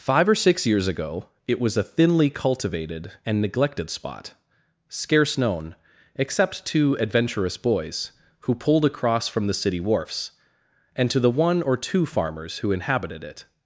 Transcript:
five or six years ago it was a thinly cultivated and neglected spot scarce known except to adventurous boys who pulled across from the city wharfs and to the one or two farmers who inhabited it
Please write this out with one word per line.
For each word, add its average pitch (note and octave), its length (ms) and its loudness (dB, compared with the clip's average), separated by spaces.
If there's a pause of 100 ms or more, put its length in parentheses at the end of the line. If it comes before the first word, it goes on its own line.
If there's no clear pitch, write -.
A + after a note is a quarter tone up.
five D3 200 4
or G#3+ 60 6
six F3+ 320 2
years G#2 220 4
ago E2 400 -4 (200)
it A#2+ 120 0
was A#2 180 2
a G2+ 60 2
thinly E3 480 4
cultivated E2+ 800 -4 (120)
and G#2+ 160 0
neglected G#2+ 520 -2
spot - 420 -12 (560)
scarce - 480 0
known F2+ 380 -2 (400)
except - 500 -2
to D3 340 2
adventurous A2 560 0
boys F2 560 -2 (280)
who B2 160 0
pulled D3+ 280 2
across A#2 440 0
from G#2+ 180 -2
the G2+ 80 0
city F2+ 260 -2
wharfs F#2 520 -2 (640)
and B2 160 0
to C3+ 80 2
the B2 100 4
one E3+ 320 2
or C3+ 160 0
two F3 300 -2
farmers D#2+ 500 -4
who G#2 140 0
inhabited F#2 520 -2
it D2+ 220 -16 (200)